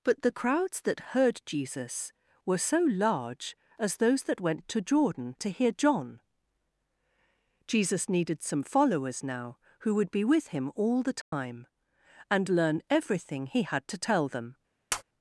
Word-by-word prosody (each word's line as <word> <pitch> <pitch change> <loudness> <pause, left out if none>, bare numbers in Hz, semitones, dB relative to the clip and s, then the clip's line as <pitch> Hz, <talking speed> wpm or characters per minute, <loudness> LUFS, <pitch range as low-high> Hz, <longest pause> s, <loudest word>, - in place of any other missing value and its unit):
But 480 - +2
the 245 - +3
crowds 265 +10 0
that - - -3
heard 255 -2 +3
Jesus 135 -4 -5 0.3
were 185 -1 +2
so 305 - +3
large 210 - 0 0.2
as 210 -5 -1
those 250 +4 +4
that 265 -9 -2
went 165 0 -2
to 225 - -1
Jordan 175 - +1
to 210 - -3
hear 235 +5 +2
John. 290 +7 +1 1.5
Jesus 200 -6 +2
needed 170 -4 0
some 145 -4 -2
followers 150 - +2
now 125 -2 -7 0.2
who 220 -3 0
would 205 -4 +1
be 205 -1 0
with 310 +7 +4
him 140 -3 -4
all 230 +4 +2
the 265 0 -1
time, 125 - -7 0.6
and 195 -2 +2
learn 165 -3 +3
everything 180 - 0
he 240 - +1
had 140 -7 -3
to 210 - -6
tell 185 -6 +2
them. 125 -1 -9
190 Hz, 155 wpm, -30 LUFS, -, 1.5 s, those